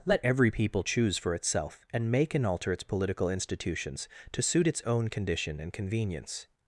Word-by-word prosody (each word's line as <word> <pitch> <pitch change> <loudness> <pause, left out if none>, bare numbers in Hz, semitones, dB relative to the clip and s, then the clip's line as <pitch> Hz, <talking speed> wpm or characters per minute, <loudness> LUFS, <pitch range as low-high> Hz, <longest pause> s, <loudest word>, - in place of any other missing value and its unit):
Let 200 +1 +4
every 125 -1 +6
people 105 -3 +1
choose 105 0 +2
for 85 -1 -1
itself - - -2
and 115 -1 0
make 145 +6 +3
and 140 -6 +2
alter 90 +1 -1
its 90 - -3
political 95 -3 -1
institutions 95 -6 -4 0.2
to - - -2
suit 170 +1 +4
its 160 - +2
own 115 -1 +1
condition 85 -7 -2
and 85 +3 -8
convenience. 100 -6 -4
105 Hz, 180 wpm, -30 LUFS, 90-120 Hz, 0.2 s, every